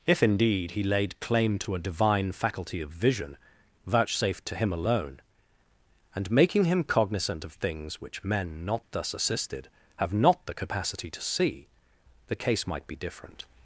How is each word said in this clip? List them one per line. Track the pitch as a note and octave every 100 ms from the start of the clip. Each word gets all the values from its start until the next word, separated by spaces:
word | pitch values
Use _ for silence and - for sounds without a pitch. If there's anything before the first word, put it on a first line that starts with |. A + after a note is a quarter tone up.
| -
If, | D#3+
indeed, | A2+ G2+ A2+ G2 E2+
he | G#2+
laid | G2 G2+ G2+ -
claim | - A#2 A2+ G2+
to | -
a | F#2
divine | F2+ E2 G#2+ G#2 F#2+
faculty | - A2+ - F2 F2+
of | D2+
vision, | E2 A#2+ A#2 D2 C#2+ _ _ _ _
vouchsafed | - A#2 A2+ - G#2 F2+ -
to |
him | F#2 G#2+
alone, | E2+ F#2 A#2 D2 C2 _ _ _ _ _ _ _ _ _
and | G2 F#2+
making | A#2 F3 G#3
him | E3+ F3+
cognizant | D3 A#2+ G#2 G2+ - D#2+
of | E2
things | - F#2 D#2 D2+ -
which | - -
men | F#2+ G#2 F2+ D#2+
not | F2 A2+ _
thus | F#2 -
assisted | - - A2+ - C2+ - _ _ -
have | F2
not | G2+ C#3 -
the | -
capacity | - F#2 G2+ - - E2+
to | -
see, | - - F3+ - - _ _ _ _ _ -
the |
case | - - A2
might | - D2+ -
be |
different. | D2 F2 - - - - _